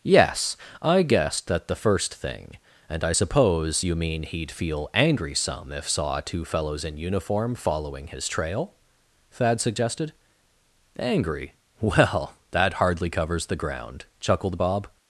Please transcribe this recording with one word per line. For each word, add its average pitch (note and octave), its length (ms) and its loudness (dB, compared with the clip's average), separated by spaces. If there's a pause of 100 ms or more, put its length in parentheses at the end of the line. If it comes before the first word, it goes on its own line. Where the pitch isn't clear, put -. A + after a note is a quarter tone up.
"Yes, - 540 6 (240)
I F3+ 220 4
guessed F#2+ 440 0
that F2 200 -2
the F#2 80 -2
first - 380 0
thing; G1+ 440 -10 (320)
and D#2+ 140 -4
I E2 100 -2
suppose E2 720 2
you F2 140 0
mean D#2+ 280 -2
he'd D#2+ 280 -8
feel D2+ 420 -6
angry B2 400 2
some - 380 -6
if D2+ 180 -8
saw C#2+ 300 -2
two E2 260 -6
fellows D#2 380 -4
in D2+ 140 -8
uniform G2+ 580 -2
following D2+ 520 -4
his C2 200 -10
trail?" F#2 460 2 (580)
Thad A#2 280 4
suggested. A#2+ 540 0 (840)
"Angry E2 560 -2 (280)
well, G#2 520 2 (180)
that F#2 220 2
hardly F2+ 360 0
covers E2 380 -2
the F2+ 80 -4
ground," C2 500 -8 (140)
chuckled F#2 380 0
Bob. F#2 320 -2 (220)